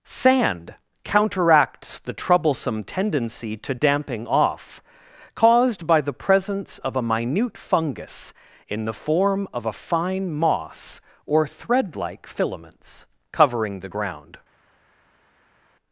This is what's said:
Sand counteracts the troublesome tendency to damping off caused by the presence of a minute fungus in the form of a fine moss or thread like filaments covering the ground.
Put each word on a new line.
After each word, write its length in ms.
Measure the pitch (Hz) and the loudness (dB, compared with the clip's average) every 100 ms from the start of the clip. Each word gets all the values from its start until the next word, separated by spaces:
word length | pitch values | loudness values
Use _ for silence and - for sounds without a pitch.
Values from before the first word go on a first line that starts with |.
Sand 720 | - - 254 262 160 87 82 - _ _ | -16 2 4 6 2 0 -8 -18 _ _
counteracts 960 | - 208 214 185 170 156 135 - - - | 0 2 2 2 6 6 4 -4 -16 -10
the 140 | 123 | -10
troublesome 720 | 110 - 180 151 131 - 110 | -8 2 2 4 0 -2 -4
tendency 720 | 101 - 208 151 117 - 113 107 | -4 -4 -2 0 -4 -6 -8 -6
to 180 | - | -6
damping 540 | 123 143 143 139 113 123 | 0 2 2 -2 -8 0
off 540 | 143 120 76 - - _ _ - - - | 2 2 -2 -14 -20 _ _ -20 -20 -20
caused 500 | - 226 240 247 214 | 2 4 6 2 0
by 160 | 160 156 | 2 2
the 120 | 139 | 2
presence 680 | 135 - 196 - 98 - - | -4 2 2 2 -6 -6 -8
of 160 | 135 | -4
a 80 | 123 | -2
minute 540 | 117 113 117 160 240 - | 0 0 0 0 -2 -6
fungus 760 | - 175 160 113 78 - - - - - _ | 0 2 2 -4 -10 -12 -14 -18 -20 -20 _
in 160 | 110 | -4
the 80 | 110 | -2
form 540 | 110 - 160 196 196 202 | -4 0 2 2 0 -2
of 120 | 120 | -4
a 80 | 110 | -4
fine 580 | - - 165 180 190 190 | -6 -2 0 0 -2 -4
moss 680 | 151 160 98 80 - - - _ _ | 0 2 0 -4 -14 -16 -16 _ _
or 220 | - 156 147 | 0 0 0
thread 480 | - - 254 202 | -6 0 0 0
like 320 | 104 85 98 - | -6 -6 -8 -12
filaments 800 | - 165 90 82 _ - - - _ _ | -4 -2 -4 -12 _ -20 -20 -20 _ _
covering 480 | - 143 117 107 98 | 2 2 4 -2 -4
the 100 | 95 | -6
ground. 520 | 104 101 78 76 - _ _ _ _ _ _ _ _ _ _ _ _ _ _ _ | -4 -4 -6 -16 -20 _ _ _ _ _ _ _ _ _ _ _ _ _ _ _